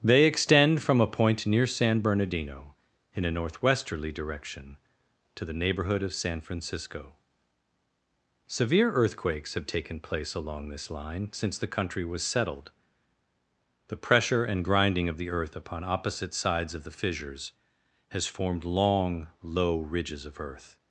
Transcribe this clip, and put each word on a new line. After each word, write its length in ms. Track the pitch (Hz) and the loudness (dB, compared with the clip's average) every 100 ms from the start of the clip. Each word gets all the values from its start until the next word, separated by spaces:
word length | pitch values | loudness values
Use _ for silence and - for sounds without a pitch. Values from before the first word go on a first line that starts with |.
They 200 | 110 127 | 8 8
extend 580 | 156 147 - 147 147 156 | 8 4 6 8 8 4
from 180 | - 127 | 4 4
a 60 | |
point 400 | 107 - 110 110 | 4 4 4 4
near 220 | 107 107 127 | 2 2 2
San 340 | - 117 113 | 2 2 4
Bernardino 720 | 107 101 95 87 71 69 71 _ _ _ _ | 2 2 2 -2 -4 -10 -14 _ _ _ _
in 100 | - | -2
a 60 | 87 | 0
northwesterly 840 | 82 82 - 127 135 - 80 78 | 0 -4 0 0 0 -2 -6 -6
direction 640 | 76 78 76 - - 69 71 _ _ _ _ _ | -6 -6 -8 -10 -14 -16 -20 _ _ _ _ _
to 100 | - | -10
the 80 | 82 | -6
neighborhood 480 | 80 90 92 87 101 | 0 0 0 0 0
of 140 | 95 | -2
San 260 | - 90 82 | -4 -4 -4
Francisco. 720 | - 87 - 85 - 76 71 _ _ _ _ _ _ _ _ _ _ _ _ _ _ | -6 -8 -6 -8 -8 -12 -14 _ _ _ _ _ _ _ _ _ _ _ _ _ _
Severe 440 | - 117 180 233 | -2 2 4 4
earthquakes 600 | 135 110 - 90 78 - | 4 2 2 -2 -2 -4
have 140 | - 78 | -8 -4
taken 320 | 87 - 80 | -6 -4 -10
place 340 | - 82 76 | -4 -6 -4
along 360 | 87 78 76 73 | -6 -6 -8 -8
this 200 | 71 - | -10 -8
line 400 | 78 76 87 104 | -8 -6 -6 -6
since 280 | - 104 - | -4 -4 -4
the 140 | 104 | -4
country 300 | - 90 - | -4 -4 -4
was 200 | 85 85 | -6 -4
settled. 480 | - 123 101 69 - _ _ _ _ _ _ _ _ _ _ _ _ | -2 -2 -2 -6 -14 _ _ _ _ _ _ _ _ _ _ _ _
The 80 | 101 | -10
pressure 460 | - 120 - 120 | 2 2 4 0
and 220 | 117 98 | 0 0
grinding 420 | 87 98 101 90 87 | 2 4 4 2 0
of 100 | 80 | -2
the 120 | 87 | -4
earth 260 | 87 78 | -2 -4
upon 280 | - - 85 | -8 -10 -8
opposite 500 | 90 92 107 - 90 | -2 -2 -2 -4 -6
sides 400 | - 95 85 82 | -2 0 0 -2
of 100 | 80 | -8
the 140 | 82 - | -12 -4
fissures 540 | 98 76 73 69 - _ _ _ _ _ _ | -4 -4 -8 -12 -14 _ _ _ _ _ _
has 160 | 95 | -6
formed 400 | - - 92 87 | -6 -2 -2 -2
long 640 | 87 90 101 98 92 85 80 _ | 0 4 4 4 2 -2 -8 _
low 340 | 85 85 87 82 | -4 0 2 0
ridges 480 | 76 87 76 73 | -2 -4 -4 -8
of 140 | 71 71 | -12 -10
earth. 380 | 73 67 - _ _ | -10 -12 -20 _ _